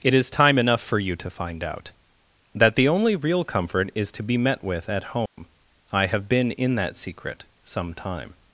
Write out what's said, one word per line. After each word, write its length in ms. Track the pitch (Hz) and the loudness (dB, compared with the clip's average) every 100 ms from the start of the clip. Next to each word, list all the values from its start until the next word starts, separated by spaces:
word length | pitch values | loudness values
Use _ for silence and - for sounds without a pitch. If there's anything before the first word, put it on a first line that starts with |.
It 140 | 135 | 6
is 160 | 131 123 | 4 2
time 260 | - 143 135 | 4 6 6
enough 240 | 120 117 | 4 0
for 160 | - 107 | 0 -2
you 180 | 95 87 | -2 -4
to 120 | 90 | -8
find 340 | - 85 85 | -8 -8 -6
out, 280 | 82 80 - _ _ _ _ _ _ | -8 -8 -14 _ _ _ _ _ _
that 220 | 104 113 110 | 4 4 6
the 120 | 131 | 2
only 280 | 180 226 196 | 4 2 0
real 280 | 147 180 | 0 -2
comfort 480 | 170 98 85 95 95 | 0 -2 0 0 -2
is 160 | 107 104 | -2 -6
to 100 | - | -6
be 160 | 107 120 | -2 0
met 260 | 127 131 | 0 -2
with 240 | 98 85 92 | -4 -6 -4
at 240 | 98 - | -6 -4
home; 340 | 120 113 - - _ _ _ _ | -6 -6 -8 -20 _ _ _ _
I 140 | 98 95 | 0 0
have 200 | 104 101 | 0 0
been 260 | 127 123 | 0 0
in 240 | - 127 120 | 0 -2 0
that 200 | 92 - | -2 -6
secret 480 | - - - - - _ - | -10 -10 -12 -12 -18 _ -8
some 260 | - 87 | -6 -6
time. 420 | 82 98 87 55 - _ | -8 -8 -8 -10 -18 _